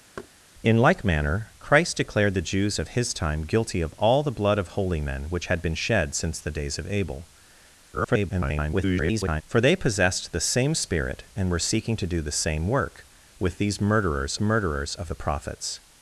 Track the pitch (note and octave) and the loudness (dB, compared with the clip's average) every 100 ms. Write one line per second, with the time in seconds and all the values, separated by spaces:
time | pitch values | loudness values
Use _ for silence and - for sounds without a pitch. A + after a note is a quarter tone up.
0 | - - - - - - A2 A2+ C3+ F#3+ | -16 -16 -16 -20 -20 0 4 6 6 4
1 | G#2 D#2 D2 F#2 A2 - - D3 F3 - | 2 2 2 0 -4 -16 4 4 4 -2
2 | C3+ A2 G#2 F#2+ E2 G2 G#2 - D#2+ B2 | -2 2 2 2 0 0 0 -2 -4 -2
3 | A#2+ - D#2+ D#2 D#2 A2 A2+ F#2 D#2+ - | -4 -2 -2 -2 0 0 0 -2 -4 0
4 | G#2+ C3+ D3+ G#2 G2+ G#2 F2+ - F#2+ E2 | 2 4 0 0 2 2 0 -2 0 0
5 | C#2+ C2+ D2 F2 - F2 E2 E2 - A2 | -2 -4 -4 -4 -2 -2 0 -2 0 0
6 | D2 - E2 - E2+ D2+ C#2+ - D2+ G2+ | 0 -2 -4 -4 -6 -6 -6 -6 -4 -2
7 | E2+ C2+ E2 - - - - - - - | -2 -6 -12 -20 -20 -20 -20 -20 -10 -6
8 | - A#2 G2 F#2+ C#2 D2+ D2+ F#2+ F#2+ F2+ | 0 0 0 0 0 0 0 0 0 0
9 | E2 A2 F#2+ D#2 - A#2+ B2 F#3 C#3 G2+ | 0 0 0 -2 0 2 4 4 0 2
10 | F2+ - - E2+ - B2+ C#3 D#3+ - E2+ | 2 2 -4 -4 0 0 2 0 -2 -2
11 | B1+ - - - F#2 E2+ - A2 A2 A2 | -2 -6 -10 -2 0 0 0 0 0 -4
12 | F2+ F2 D2+ - E2 D#2 F2 C3 E2+ - | -2 -2 -2 -2 -2 0 0 0 -2 -8
13 | - - - - F#2 - G#2 G2 G2+ G#2+ | -20 -20 -20 -2 -2 0 -2 0 2 2
14 | F#2+ C#2 C2+ - G#2+ A2+ F#2 C#2+ C#2+ - | 2 -2 -4 -2 0 2 0 -2 -4 -8
15 | E2 E2 - C#2+ - - - - - - | -8 -6 -4 -4 -6 -8 -10 -10 -16 -20